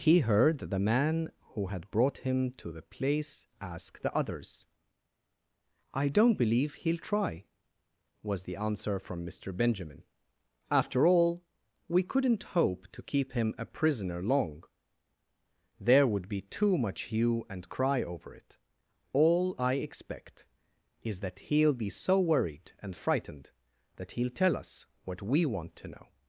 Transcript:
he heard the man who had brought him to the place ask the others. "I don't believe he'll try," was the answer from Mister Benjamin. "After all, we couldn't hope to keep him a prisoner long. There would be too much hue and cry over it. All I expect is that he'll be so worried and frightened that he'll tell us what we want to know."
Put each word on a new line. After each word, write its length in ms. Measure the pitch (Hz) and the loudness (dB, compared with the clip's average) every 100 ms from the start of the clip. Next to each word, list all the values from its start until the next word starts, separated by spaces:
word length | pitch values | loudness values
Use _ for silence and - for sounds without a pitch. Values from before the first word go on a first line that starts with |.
he 200 | 151 170 | 6 4
heard 360 | 110 104 143 156 | 6 4 4 2
the 220 | 87 98 | -2 0
man 500 | 101 120 151 165 165 _ _ | 2 2 2 0 -4 _ _
who 140 | - 95 | -6 -4
had 260 | 90 82 | -4 -2
brought 280 | 104 131 - | 2 2 0
him 340 | 131 131 127 | -2 0 -2
to 180 | - 85 | -4 -10
the 100 | 80 | -10
place 680 | - - 135 151 151 - - _ | -14 -4 -2 -2 -4 -8 -14 _
ask 400 | 95 85 - - | -8 -8 -10 -6
the 140 | 131 151 | -4 -2
others. 480 | 143 80 82 - - _ _ _ _ _ _ _ _ _ _ _ _ | -2 -6 -8 -14 -18 _ _ _ _ _ _ _ _ _ _ _ _
"I 140 | 139 143 | -2 2
don't 300 | 170 240 220 | 4 4 4
believe 360 | 113 120 147 | 4 2 0
he'll 360 | - 165 165 - | -2 -2 -2 -2
try," 340 | 208 175 85 - _ _ _ _ _ _ _ | -2 -2 -4 -14 _ _ _ _ _ _ _
was 200 | 107 95 | -4 -4
the 120 | - 90 | -4 -4
answer 420 | 107 104 - 98 | -2 -2 -2 -4
from 280 | - 87 87 | -4 -6 -6
Mister 260 | - - | -8 -8
Benjamin. 520 | 92 120 101 80 71 - _ _ _ _ _ _ | 0 0 0 -6 -12 -20 _ _ _ _ _ _
"After 340 | 143 - 127 160 | 0 2 2 4
all, 380 | 180 170 170 _ _ _ _ _ | 6 4 0 _ _ _ _ _
we 120 | 175 | 0
couldn't 540 | 185 262 254 220 - 180 | 2 0 2 0 0 0
hope 280 | 120 90 - | 0 0 -10
to 160 | - - | -16 -4
keep 240 | 139 131 | -2 0
him 200 | 123 110 - | 0 -2 -2
a 80 | 117 | -10
prisoner 580 | - 156 127 92 87 | 0 0 0 -2 -2
long. 400 | 98 139 90 76 - _ _ _ _ _ _ _ _ _ _ _ | 0 0 -2 -8 -18 _ _ _ _ _ _ _ _ _ _ _
There 260 | 101 135 135 | 4 6 6
would 220 | 101 90 | 0 -2
be 200 | 101 - | -8 -6
too 280 | - 208 175 | -2 2 2
much 240 | 107 92 - | 0 -4 -4
hue 340 | 107 120 117 - | 0 2 0 -4
and 260 | 95 - - | -10 -8 -2
cry 260 | 131 135 | 0 0
over 320 | 76 85 69 | -2 -6 -12
it. 240 | - _ - _ _ _ _ _ | -18 _ -20 _ _ _ _ _
All 420 | 135 160 175 185 180 | 2 4 4 0 -2
I 140 | 127 | -2
expect 720 | 135 113 - - - - - _ _ _ _ _ _ | -2 -4 -8 -10 -12 -12 -20 _ _ _ _ _ _
is 160 | 113 95 | -6 -4
that 200 | 98 - - | -6 -8 -2
he'll 300 | 151 151 127 | 2 2 2
be 120 | 104 | -2
so 320 | - - 196 | 0 2 2
worried 500 | 175 147 90 78 - _ | 2 2 0 -6 -20 _
and 160 | 101 92 | -10 -6
frightened 560 | - 139 - 73 - _ _ _ _ - | -2 -2 -4 -14 -16 _ _ _ _ -12
that 140 | - | -8
he'll 240 | - 123 - | -4 -4 0
tell 200 | 185 92 | 0 0
us 300 | 67 - - _ | -4 -8 -10 _
what 180 | - 90 | -8 -6
we 240 | 101 147 156 | 0 0 0
want 300 | 98 82 - | -2 -6 -12
to 140 | 87 | -14
know." 200 | - - _ | -14 -20 _